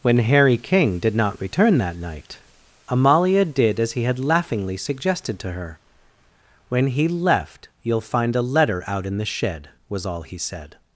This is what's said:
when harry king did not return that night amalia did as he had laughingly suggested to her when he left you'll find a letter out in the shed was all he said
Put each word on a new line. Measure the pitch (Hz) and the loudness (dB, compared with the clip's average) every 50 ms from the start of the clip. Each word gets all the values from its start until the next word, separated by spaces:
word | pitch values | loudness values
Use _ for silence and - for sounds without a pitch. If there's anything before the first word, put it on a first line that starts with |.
when | - 123 120 | 4 4 4
harry | 120 110 113 139 143 139 135 123 | 4 4 4 4 6 6 6 4
king | 113 - - 185 190 165 110 90 | 2 0 0 2 2 4 2 0
did | 87 - 110 104 | 0 0 0 0
not | 110 110 101 - - | 0 -2 -2 -4 -6
return | 95 95 - - 214 233 190 | -8 -4 0 2 4 4 4
that | 131 98 87 85 | 2 2 -2 -4
night | 85 85 85 78 76 - _ - - _ _ _ _ _ _ _ _ _ - | -8 -10 -10 -10 -12 -14 _ -20 -20 _ _ _ _ _ _ _ _ _ -4
amalia | 123 127 131 135 147 165 180 185 190 196 196 | 0 2 4 6 4 4 4 2 2 2 2
did | 165 135 135 120 110 101 110 | 2 2 2 2 2 2 0
as | 113 113 | -2 -2
he | - 127 | -2 -2
had | 117 123 127 | -2 -2 -2
laughingly | 127 131 147 160 170 170 - 123 104 98 92 95 | -2 0 0 0 0 0 -2 -4 -4 -4 -4 -6
suggested | 95 - - 139 131 - 185 180 - - - 104 - | -6 -6 -8 -8 -4 -2 -2 -2 -2 -4 -8 -8 -6
to | - 92 | -6 -8
her | 87 90 87 82 80 _ _ _ _ _ _ _ _ _ _ _ _ _ _ _ _ _ _ _ | -6 -6 -8 -10 -12 _ _ _ _ _ _ _ _ _ _ _ _ _ _ _ _ _ _ _
when | 127 127 135 | -2 0 0
he | 139 123 143 156 | 0 0 0 -2
left | 165 175 175 175 185 143 95 78 - - - - _ _ _ _ | 0 -2 -2 2 2 2 2 0 -8 -16 -20 -20 _ _ _ _
you'll | 113 113 113 107 - | -2 -2 -2 -2 -2
find | - 120 117 120 117 | -2 0 0 0 0
a | 123 | 0
letter | 123 123 135 156 156 120 95 90 - | -2 0 2 2 2 2 0 -4 -4
out | - 101 98 92 | -4 -4 -4 -4
in | 98 98 | -4 -4
the | 101 107 | -4 -4
shed | - - - - 101 82 76 71 - _ _ _ _ | -6 -4 -4 -4 -4 -4 -8 -14 -20 _ _ _ _
was | 104 95 90 | -8 -6 -6
all | 98 87 85 80 | -6 -8 -8 -10
he | - 90 87 | -12 -12 -10
said | - - 98 82 73 76 - _ _ _ _ | -10 -10 -10 -12 -14 -16 -20 _ _ _ _